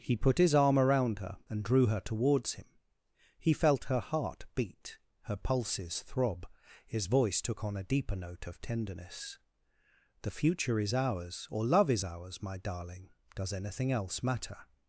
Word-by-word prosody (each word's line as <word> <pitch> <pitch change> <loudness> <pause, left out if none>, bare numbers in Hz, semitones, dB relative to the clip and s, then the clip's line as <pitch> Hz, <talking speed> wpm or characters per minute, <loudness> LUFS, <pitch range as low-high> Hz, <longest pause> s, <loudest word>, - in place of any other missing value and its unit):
He 120 - +1
put 135 +7 +3
his 175 -4 +7
arm 140 -1 +7
around 130 -5 +4
her 95 -1 -8
and 105 -1 -4
drew 125 +5 +5
her 110 -2 +1
towards 125 +6 +1
him. - - -18 0.6
He 160 - +3
felt 150 -3 +4
her 130 -2 0
heart 155 +5 -4
beat, - - -5 0.3
her 105 - -3
pulses 100 -6 -2
throb; 115 -10 -2 0.4
his 110 -3 -2
voice 115 -2 +3
took 110 -2 -4
on 105 -1 -3
a 95 - -5
deeper 135 -1 -1
note 90 -2 -10
of 85 - -11
tenderness. 115 - -6 0.9
"The - - -4
future 150 -8 +1
is 105 -1 0
ours, 110 -9 -2
or 110 - -2
love 180 - +6
is 110 -6 +2
ours 90 0 -9
my 95 -2 -6
darling, 90 -1 -9 0.3
does 95 0 -4
anything 105 +7 -3
else 105 -3 -2
matter?" 125 -2 -2
110 Hz, 170 wpm, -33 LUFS, 95-130 Hz, 0.9 s, his